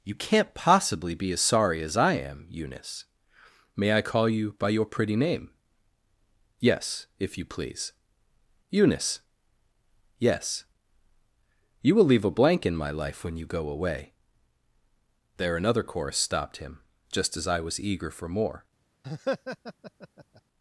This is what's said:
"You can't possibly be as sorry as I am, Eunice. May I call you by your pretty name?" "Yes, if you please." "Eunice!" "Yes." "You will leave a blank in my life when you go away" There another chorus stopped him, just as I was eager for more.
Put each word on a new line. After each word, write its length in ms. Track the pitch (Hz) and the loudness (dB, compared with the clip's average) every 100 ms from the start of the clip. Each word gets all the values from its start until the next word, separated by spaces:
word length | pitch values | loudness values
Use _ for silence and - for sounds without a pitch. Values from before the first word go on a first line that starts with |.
"You 120 | 95 | -10
can't 380 | - - 220 - | -8 2 2 2
possibly 600 | - - 190 - 82 87 | 0 6 6 6 -4 -6
be 180 | 82 95 | -4 -4
as 100 | 87 | 0
sorry 400 | - 113 101 80 | 2 4 4 0
as 120 | 78 | -2
I 180 | 80 165 | 2 2
am, 320 | 120 69 71 82 | 2 -6 -12 -14
Eunice. 560 | 82 73 64 - - - _ _ _ - _ _ | -10 -10 -12 -14 -16 -18 _ _ _ -20 _ _
May 180 | - 101 | -2 2
I 80 | 107 | 2
call 260 | - 117 113 | 2 2 2
you 280 | 110 107 - | 0 -4 -2
by 120 | 101 | 0
your 160 | 110 | 0
pretty 300 | 107 - 107 | -2 -2 0
name?" 360 | 107 156 131 62 _ _ _ _ _ _ _ _ _ _ _ | 0 0 -2 -8 _ _ _ _ _ _ _ _ _ _ _
"Yes, 460 | 120 87 - - - _ | 2 2 -2 -10 -14 _
if 180 | 95 - | -6 -6
you 80 | |
please." 480 | 82 - 67 - - _ _ _ _ _ _ _ _ | -10 -8 -8 -8 -12 _ _ _ _ _ _ _ _
"Eunice!" 480 | 196 180 76 - - _ _ _ _ _ _ _ _ _ _ | 4 4 4 -4 -6 _ _ _ _ _ _ _ _ _ _
"Yes." 480 | 117 - - - - _ _ _ _ _ _ _ _ _ _ _ | 0 0 -4 -8 -12 _ _ _ _ _ _ _ _ _ _ _
"You 100 | 123 | 4
will 120 | 214 | 6
leave 200 | 165 120 | 6 6
a 60 | 101 | 4
blank 340 | 98 143 180 | 4 4 4
in 100 | 95 | 0
my 140 | 82 73 | -2 -4
life 340 | 76 73 - | -4 -6 -6
when 140 | 87 82 | -8 -8
you 80 | |
go 240 | 80 85 73 | -6 -6 -6
away" 440 | 73 87 76 - _ _ _ _ _ _ _ _ _ _ _ _ - | -4 -4 -4 -10 _ _ _ _ _ _ _ _ _ _ _ _ -4
There 180 | 87 | -2
another 280 | 85 101 113 | 0 0 0
chorus 340 | - 87 71 - | -2 -6 -4 -4
stopped 400 | - 82 71 - | -2 -2 -4 -12
him, 240 | 71 78 _ _ _ | -16 -16 _ _ _
just 260 | 101 - 87 | -4 -4 -4
as 80 | |
I 140 | 80 85 | -2 -2
was 200 | 82 - | -2 -6
eager 300 | 104 92 80 | -4 -4 -6
for 180 | - 85 | -10 -6
more. 380 | 95 104 - _ _ _ _ 131 156 - 254 262 226 240 - 214 _ 196 - - 120 _ _ | -2 -2 -4 _ _ _ _ -14 -8 -6 -6 -8 -14 -16 -20 -20 _ -20 -20 -20 _ _ _